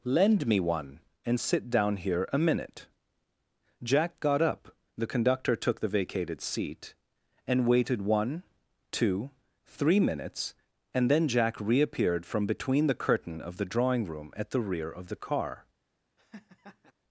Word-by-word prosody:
"Lend 190 - +4
me 110 -3 +4
one, 80 -5 -2 0.3
and 120 +1 +1
sit - - 0
down 105 -4 +2
here 95 -1 -1
a 140 - +2
minute." 160 +2 0 1.0
Jack 150 +8 +1
got 145 0 +2
up, 165 - -1 0.2
the 115 0 -2
conductor 125 0 +2
took - - -2
the - - -1
vacated 90 -5 -2
seat, - - -5 0.5
and 125 -1 +2
waited 120 -1 +3
one, 110 - 0 0.5
two, 100 +8 0 0.4
three 165 +8 +3
minutes, 75 - -1 0.4
and 125 +1 +3
then 160 +2 +5
Jack 115 -4 +1
reappeared 105 - +2
from 105 +2 -1
between 130 +7 +1
the 135 - +2
curtain 80 -6 -1
of 85 +1 -10
the 100 - -1
drawing 120 +3 +1
room 75 -3 -10
at 105 +1 -6
the 130 - 0
rear 85 -7 -4
of 90 +1 -13
the - - -5
car. - - -4
115 Hz, 145 wpm, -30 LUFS, 95-130 Hz, 1.0 s, then